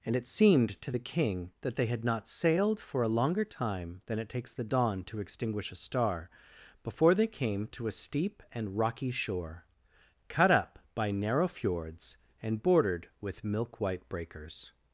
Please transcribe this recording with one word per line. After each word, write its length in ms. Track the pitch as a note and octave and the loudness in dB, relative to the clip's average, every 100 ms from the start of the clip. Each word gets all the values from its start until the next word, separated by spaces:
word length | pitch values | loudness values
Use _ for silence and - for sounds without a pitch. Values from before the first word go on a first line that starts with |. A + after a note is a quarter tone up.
And 100 | - | 0
it 120 | A#2+ A#2+ | -2 0
seemed 540 | - G#3+ D#3 A2+ G2 | 6 8 8 6 0
to 100 | - | -4
the 100 | B2 | -4
King 520 | - E3+ B2+ F#2 F2+ _ | -2 0 0 0 -6 _
that 140 | C3+ A#2 | -6 0
they 120 | A#2 | 0
had 180 | A#2 A#2 | 0 0
not 220 | A2+ - | -2 -4
sailed 520 | - E3+ E3 G#3 G#3+ | 0 2 4 2 0
for 220 | - C3+ | -2 0
a 80 | A2+ | 2
longer 340 | A2+ C3+ F#3 | 2 2 0
time 580 | G#3+ - A#2 F#2 E2+ F#2 - | -4 -2 -2 -2 -6 -10 -4
than 140 | A2 | -4
it 100 | G#2+ | -4
takes 240 | B2+ B2+ | -6 -6
the 100 | - | -8
dawn 400 | A2 C3 A#2+ F#2+ F2+ | -2 2 2 0 -6
to 140 | G#2+ | -8
extinguish 520 | G2 - A#2 G#2 - | -8 -4 -4 -2 -6
a 80 | - | -8
star 500 | - C3 A2+ E2+ E2+ - - - - - | -4 0 0 0 -8 -20 -20 -20 -20 -12
before 300 | - - D#3+ | -12 4 4
they 140 | F#3 A3 | 6 0
came 400 | - A#2+ G2 G#2+ | 0 -2 -2 -4
to 200 | - A2+ | -4 -4
a 40 | |
steep 500 | - - C#3+ G3 - - | -4 -4 -2 -2 -6 -10
and 240 | A#2+ G#2+ G2 | -6 -4 0
rocky 340 | A2 A#2 C3 | 0 0 -6
shore, 540 | B2 - F#2 E2 E2+ _ _ _ _ _ _ _ | -4 -4 -4 -6 -10 _ _ _ _ _ _ _
cut 220 | - F#3 | 2 6
up 280 | C3+ - - _ - | 4 2 -16 _ -2
by 160 | G#2 | 0
narrow 360 | G2+ G#2+ C3 F3+ | 0 0 0 0
fjords 680 | - G#2 F2 D#2+ E2 - - _ _ | 0 -2 -2 -4 -10 -12 -14 _ _
and 200 | A2+ A2 | -4 -2
bordered 480 | F3+ F3 A2 F2 - _ | 4 4 4 -2 -8 _
with 240 | G2+ - | -10 -6
milk 380 | G#2+ G#2 A#2 - | -4 -2 -4 -2
white 260 | G2 F#2 _ | -2 -2 _
breakers. 640 | F2 E2+ D#2 D#2 - - _ _ | -8 -8 -12 -12 -12 -12 _ _